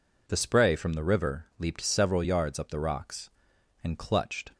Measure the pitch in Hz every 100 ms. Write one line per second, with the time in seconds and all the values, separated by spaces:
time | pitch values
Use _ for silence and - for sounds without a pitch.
0 | _ _ _ 90 - 120 110 78 87 80
1 | 78 101 78 71 - _ 82 - - -
2 | 98 92 85 90 76 71 82 76 78 69
3 | - - - _ _ _ _ _ 85 80
4 | - 101 - - -